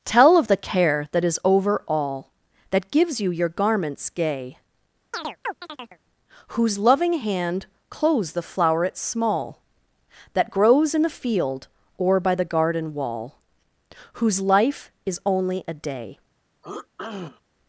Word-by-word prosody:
"Tell 265 +9 +8
of 325 - +3
the 200 -2 +4
care 165 -7 +1
that 175 0 +1
is 170 -2 +1
over 195 +2 +3
all 140 -4 -3 0.4
That 190 0 0
gives 305 - +2
you 190 - 0
your 170 -1 -1
garments 190 -5 -1
gay; 140 -7 -4 1.9
Whose 225 -3 0
loving 315 +10 +4
hand 190 - -3 0.2
clothes 270 - 0
the 175 - -4
floweret 170 +1 0
small 230 -2 -3 0.7
That - - +1
grows 255 +10 +4
in 310 - +3
the 330 - +1
field, 175 - -3 0.3
or 190 +1 +3
by 185 0 +1
the 180 0 -1
garden 160 -1 -1
wall, 120 -3 -6 0.8
Whose 220 -5 +1
life 195 +8 +2 0.2
is 180 -3 -4
only 185 -1 0
a 165 - -5
day. 135 -8 -9
185 Hz, 125 wpm, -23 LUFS, 160-220 Hz, 1.9 s, Tell